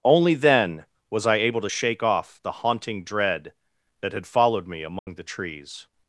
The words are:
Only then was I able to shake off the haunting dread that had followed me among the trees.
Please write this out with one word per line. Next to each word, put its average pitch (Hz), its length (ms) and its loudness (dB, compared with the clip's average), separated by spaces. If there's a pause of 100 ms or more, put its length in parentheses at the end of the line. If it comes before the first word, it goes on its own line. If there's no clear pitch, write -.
Only 170 300 6
then 123 520 4 (260)
was 107 160 -2
I 110 80 4
able 113 260 -2
to 101 80 -6
shake 117 340 -4
off 101 400 -2
the 95 120 -6
haunting 113 500 -4
dread 90 500 -4 (460)
that 98 140 -6
had 98 120 -8
followed 113 400 2
me 82 180 -10
among 90 320 -12
the 87 120 -16
trees. 78 600 -12 (200)